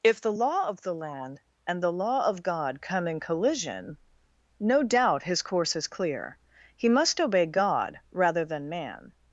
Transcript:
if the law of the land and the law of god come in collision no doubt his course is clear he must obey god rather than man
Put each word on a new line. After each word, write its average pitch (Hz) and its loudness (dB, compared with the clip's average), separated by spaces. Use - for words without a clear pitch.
if 226 4
the 214 0
law 294 0
of 185 -8
the 180 -4
land 139 -10
and 175 -2
the 175 4
law 214 0
of 190 0
god 160 -2
come 180 -2
in 160 -4
collision 165 -2
no 247 2
doubt 240 2
his 180 -2
course 175 -2
is 156 -4
clear 143 -6
he - -2
must 277 4
obey 190 4
god 160 0
rather 170 2
than 147 -6
man 151 -10